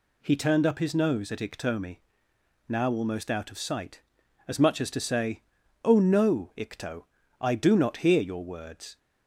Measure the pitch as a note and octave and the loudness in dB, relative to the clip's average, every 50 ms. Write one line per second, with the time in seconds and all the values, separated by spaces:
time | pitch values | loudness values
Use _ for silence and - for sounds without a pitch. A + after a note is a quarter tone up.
0 | _ _ _ _ _ - D3 C#3 - D#3 D#3 D#3 D#3 D#3+ C#3+ - E3 D3+ D#3+ D#3+ | _ _ _ _ _ -2 -2 0 2 2 2 4 2 2 0 -2 -4 -2 0 0
1 | D#3 D#3+ C3+ A2 G2+ - A2+ - A2+ G#2 - - - B2+ A#2 G#2+ F#2+ F2+ F2 _ | 0 0 0 -2 -4 -6 -6 -6 -8 -8 -8 -4 -4 -2 -2 -2 -6 -8 -12 _
2 | _ _ _ _ _ _ _ _ _ _ _ _ _ - A2+ A2+ B2 B2+ A#2+ A2+ | _ _ _ _ _ _ _ _ _ _ _ _ _ -6 -2 -2 0 0 0 -2
3 | A2+ A2 A2 G#2+ - - A#2 G#2+ G#2 - G2 - - - D#3 A#2 F2+ - - - | -2 -2 -4 -4 -4 -4 -4 -4 -6 -8 -12 -12 -8 -6 -6 -8 -8 -12 -16 -20
4 | _ _ _ _ _ _ _ _ _ - B2+ - D3 D#3 - - - - - C3 | _ _ _ _ _ _ _ _ _ -10 2 4 4 4 4 0 -6 -4 -4 -6
5 | - - B2+ A#2 A2+ A2+ A2 - _ _ _ _ _ _ _ _ - A3+ A3+ G#3+ | -4 -2 -2 -2 -2 -2 -6 -8 _ _ _ _ _ _ _ _ 4 6 6 6
6 | F#3+ F#3 G3 G3+ A3 A3 D#3+ G#2+ F2 - _ - A2 _ - - - E2+ E2 E2+ | 6 6 4 4 4 2 0 -2 -4 -10 _ -10 -10 _ -10 -10 -10 -10 -10 -12
7 | - _ _ _ _ _ _ _ B2+ B2+ B2 A2 - F3 A3 G3 C3+ A2+ - - | -16 _ _ _ _ _ _ _ -2 -2 -2 4 4 4 6 6 4 2 -2 0
8 | - E3 F3+ D#3 G2+ F2 F#2 F2+ F2+ F2 F2+ E2 D#2+ D#2+ D#2+ _ - - - _ | 2 4 4 4 2 -2 -6 -8 -8 -10 -10 -12 -12 -14 -16 _ -18 -18 -18 _
9 | _ _ _ _ _ | _ _ _ _ _